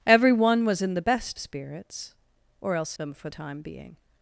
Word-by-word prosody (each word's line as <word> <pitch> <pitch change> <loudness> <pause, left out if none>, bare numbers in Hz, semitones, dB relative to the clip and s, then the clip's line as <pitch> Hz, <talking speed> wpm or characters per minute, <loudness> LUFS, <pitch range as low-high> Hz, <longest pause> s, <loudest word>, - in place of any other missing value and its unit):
Every 235 +3 +8
one 230 0 +3
was 200 -3 0
in 190 -1 -2
the 175 - -3
best 235 +6 -2
spirits, 145 +4 -12 0.5
or 190 -2 -3
else 160 -1 -5
them 150 -3 -9
for 155 +2 -13
time 150 -1 -12
being. - - -16
180 Hz, 185 wpm, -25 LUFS, 150-225 Hz, 0.5 s, Every